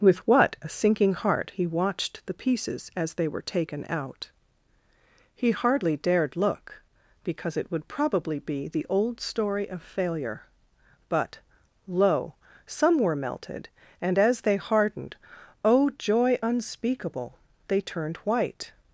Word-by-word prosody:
With 185 -3 +6
what 240 +5 +7
a 160 - -8
sinking 210 +1 +3
heart 200 +2 0
he 180 -2 -1
watched 175 +3 -2
the 185 - -5
pieces 250 +5 -2
as 165 -3 -2
they 170 -2 0
were 150 - -6
taken 155 -6 -3
out! 150 -5 -6 1.0
He 240 -3 +2
hardly 240 - +2
dared 160 -1 +1
look, 305 - -2 0.4
because 170 -2 -5
it - - -4
would 160 -1 -4
probably 175 - -1
be 140 -1 -5
the 155 -1 -3
old 220 +5 0
story 205 -2 -2
of 180 -3 -9
failure. 165 - -4 0.6
But, - - -1 0.5
lo! 195 +2 +2 0.3
some 320 +2 +4
were 185 - +2
melted, 135 -4 -7 0.3
and 185 +1 0
as 225 +4 +5
they 205 -2 +3
hardened, 210 0 0 0.5
oh, 260 +6 +6
joy 240 +4 +3
unspeakable, 230 - -3 0.3
they 195 0 +2
turned 165 -3 -5
white! 220 +3 -1
195 Hz, 135 wpm, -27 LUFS, 165-225 Hz, 1.0 s, what